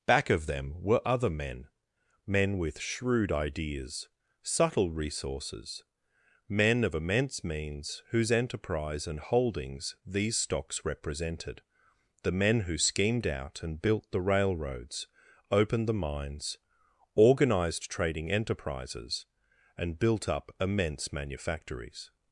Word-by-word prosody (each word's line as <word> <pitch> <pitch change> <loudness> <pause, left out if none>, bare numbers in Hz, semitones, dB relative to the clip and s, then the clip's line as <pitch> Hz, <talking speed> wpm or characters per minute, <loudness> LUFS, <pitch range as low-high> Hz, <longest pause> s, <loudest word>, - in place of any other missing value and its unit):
Back - - +6
of 80 - +3
them 70 +3 -5
were 100 +4 +4
other 120 0 +3
men, 70 -4 -7 0.6
men 100 0 +3
with 80 -4 -3
shrewd 120 -5 +1
ideas, 75 -2 -4 0.3
subtle 165 - +3
resources. 75 -4 -6 0.7
Men 110 +4 +5
of 110 - +1
immense 110 - 0
means 75 -2 -6
whose 115 0 +2
enterprise 80 -11 -1
and 75 - -6
holdings 95 - -1
these 100 +4 0
stocks - - -1
represented, 85 -1 -5 0.6
the - - +1
men 105 +5 +4
who 85 -4 -3
schemed 105 +9 +3
out 70 -1 -4
and 80 -1 -7
built 110 -1 +1
the - - 0
railroads, 90 -10 0 0.4
opened 110 +3 +3
the 115 - +3
mines, 75 -5 -4 0.6
organized 110 - +6
trading 80 0 -2
enterprises, 70 - -3 0.5
and 85 -1 -5
built 115 -4 +2
up - - -3
immense 95 -7 -1
manufactories. 70 -2 -7
85 Hz, 115 wpm, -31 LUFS, 75-110 Hz, 0.7 s, Back